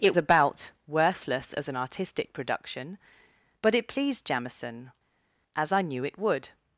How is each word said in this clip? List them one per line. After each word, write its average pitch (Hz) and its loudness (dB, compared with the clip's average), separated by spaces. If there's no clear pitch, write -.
It 196 4
about 160 4
worthless 151 0
as - -6
an 135 -6
artistic 127 -4
production, 131 -6
but 214 6
it 233 2
pleased 277 -2
Jamison, 123 -6
as 156 0
I 196 4
knew 135 -4
it - -8
would. 151 -2